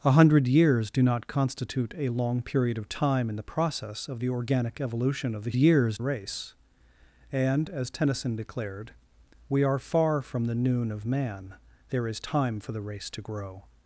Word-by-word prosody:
A 140 - +6
hundred 150 -3 +8
years 130 -6 +5
do 130 +5 +2
not 120 -2 +2
constitute 130 -3 -2
a 140 -4 -2
long 120 0 -1
period 120 -2 0
of 105 - -10
time 135 -5 +1
in 105 - -5
the 110 - -7
process 110 -9 -3
of 130 -4 -8
the 125 +1 -1
organic 120 -1 -1
evolution 130 0 -2
of 105 - -8
the 120 - -4
years 130 -6 +5
race, 130 -7 -4 0.8
and, 135 +3 +1
as 130 -8 -5
Tennyson 135 -6 -1
declared, 110 -1 -8 0.5
We 140 0 +2
are 135 0 +3
far 155 0 +1
from 120 -1 -3
the 115 - -2
noon 120 -2 +1
of 105 0 -8
man 115 -7 -3 0.4
There 125 -3 -1
is 110 -1 -5
time 125 -6 -1
for 125 - -9
the 110 -1 -6
race 105 -1 -8
to - - -9
grow. 100 -3 -10
125 Hz, 180 wpm, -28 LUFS, 110-135 Hz, 0.8 s, hundred